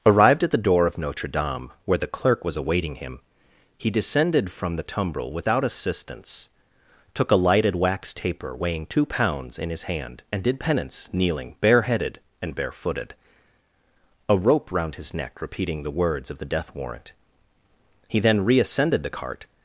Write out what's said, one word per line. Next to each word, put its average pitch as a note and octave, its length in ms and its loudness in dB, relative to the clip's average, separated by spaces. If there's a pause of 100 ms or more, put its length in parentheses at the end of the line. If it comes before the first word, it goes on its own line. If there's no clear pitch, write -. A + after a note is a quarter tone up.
Arrived G#2+ 380 8
at E3+ 80 0
the C#3 60 2
door F2+ 300 4
of - 100 -4
Notre D2 320 -4
Dame, C#2 400 -4 (140)
where F2+ 140 2
the - 100 -2
clerk - 380 0
was D#2 100 -2
awaiting D2+ 400 -2
him, C2 240 -12 (580)
he A2+ 120 -2
descended C3+ 640 2
from E2+ 240 -4
the D#2 80 -4
tumbril D2 480 -4
without A2 320 0
assistance, - 840 -6 (640)
took - 180 0
a G#2+ 40 8
lighted F#2+ 400 4
wax F#2 380 -2
taper C#2 420 -6
weighing D#2+ 300 -4
two D3 200 0
pounds C#2+ 520 -2
in E2+ 120 -4
his D#2+ 140 -6
hand, C#2 480 -8
and F#2+ 120 -4
did C3+ 180 0
penance, A#2+ 520 -4
kneeling, E2+ 480 -2
bareheaded A2+ 600 2 (220)
and D#2+ 140 -6
barefooted, C#2 600 -6 (1120)
a G2+ 80 6
rope B2 340 2
round E2 240 -2
his - 180 -10
neck, C#2+ 280 -8
repeating D#2+ 420 -4
the D2 80 -4
words D#2 380 -2
of - 80 -10
the D#2 80 -10
death D#2 300 -4
warrant. B1 380 -10 (960)
He A2 120 0
then G#2+ 240 4
reascended C3 580 2
the C#2+ 80 -6
cart - 380 -10 (180)